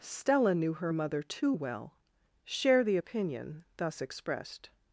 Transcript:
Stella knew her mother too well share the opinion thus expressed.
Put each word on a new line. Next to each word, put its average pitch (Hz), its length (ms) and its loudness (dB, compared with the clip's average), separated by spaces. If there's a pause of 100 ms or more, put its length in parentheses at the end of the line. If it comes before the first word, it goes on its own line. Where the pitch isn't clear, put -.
Stella 262 520 2
knew 160 180 2
her 165 180 -2
mother 151 320 0
too - 320 -2
well 131 460 -4 (480)
share 254 400 4
the 202 140 2
opinion 156 680 -4 (140)
thus 165 240 -4
expressed. - 680 -8 (240)